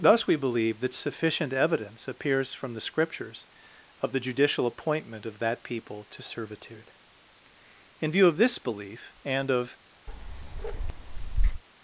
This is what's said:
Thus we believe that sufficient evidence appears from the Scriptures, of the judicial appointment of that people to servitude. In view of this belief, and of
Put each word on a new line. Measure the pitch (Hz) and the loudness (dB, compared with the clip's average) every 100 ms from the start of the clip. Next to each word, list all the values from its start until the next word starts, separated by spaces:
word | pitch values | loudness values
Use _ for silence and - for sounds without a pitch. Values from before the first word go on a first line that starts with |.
Thus | 156 233 | 6 6
we | - | 4
believe | 156 131 120 113 110 | 2 2 2 0 0
that | 127 | -2
sufficient | - 151 - 165 - 143 | 0 -2 0 0 0 -2
evidence | 131 160 160 104 110 - | 2 2 0 -4 -8 -8
appears | - 143 135 131 | -4 0 2 0
from | - 131 | -4 -6
the | 113 | -4
Scriptures, | - - 160 - 113 110 - - - - - - | -2 0 0 -2 -10 -10 -14 -20 -20 -20 -20 -4
of | 131 | -2
the | 131 | 0
judicial | 123 123 143 - | -2 2 4 4
appointment | 123 - - 151 117 110 110 | 0 0 -2 -2 -4 -10 -10
of | 101 | -2
that | 113 123 | -2 -2
people | - 120 - 104 | -6 -8 -8 -14
to | 107 - | -12 -10
servitude. | - - 110 107 - 113 110 - - - - - - - - - - - | -8 -6 -8 -10 -14 -16 -18 -20 -20 -20 -20 -20 -20 -20 -20 -20 -20 -6
In | 156 | -2
view | 175 | 6
of | 180 156 | 6 6
this | 247 - | 2 2
belief, | - 104 101 110 - - | -4 -6 -8 -12 -16 -12
and | 143 135 139 | -4 -2 0
of | 127 123 - - - - - - - - - - - - - - - - - - - - - | 0 0 -10 -20 -16 -14 -12 -12 -12 -10 -8 -6 -4 -4 -6 -8 -6 0 6 6 6 -10 -20